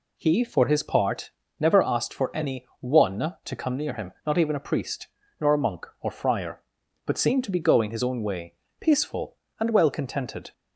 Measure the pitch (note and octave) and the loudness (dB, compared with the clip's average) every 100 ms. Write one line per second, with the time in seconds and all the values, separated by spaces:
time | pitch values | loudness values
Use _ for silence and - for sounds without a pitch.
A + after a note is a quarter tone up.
0 | _ _ D#3+ F#3+ A#3+ - B2 D3 - B2 | _ _ 0 2 0 0 2 0 2 0
1 | G2 B2 - _ _ _ D#3 G3 C3 A#2+ | 0 -2 -10 _ _ _ 2 4 2 -2
2 | - - C3+ F3 C#3+ C3 _ _ B2 D3 | -4 -4 -2 -2 -4 -6 _ _ 4 4
3 | G2+ G2 D3+ - - B2 B2+ B2+ D3+ A#2 | 4 2 -4 -6 -10 -6 -4 -4 -4 -6
4 | F#2 _ - D#3+ D3+ D3 - C3+ - - | -8 _ -2 0 2 -2 -2 -2 -2 -10
5 | - _ _ _ D3 D3 B2+ - - _ | -14 _ _ _ 2 2 0 -4 -14 _
6 | A2 - C3 A2 F2 - _ _ _ _ | -8 -2 -2 0 -4 -8 _ _ _ _
7 | - - A3+ C4 B3 F3+ E3+ C3 G#2+ A2 | -6 -2 0 0 0 0 4 4 2 -2
8 | B2 B2+ G#2 F2+ E2+ _ _ _ - D4 | -2 -2 -2 -4 -8 _ _ _ 0 0
9 | - F#2 D#2+ _ _ _ A3+ G#3+ D#3+ - | 0 -6 -8 _ _ _ 0 2 2 0
10 | C3+ C#3+ B2+ - - _ _ | -6 -6 -6 -10 -14 _ _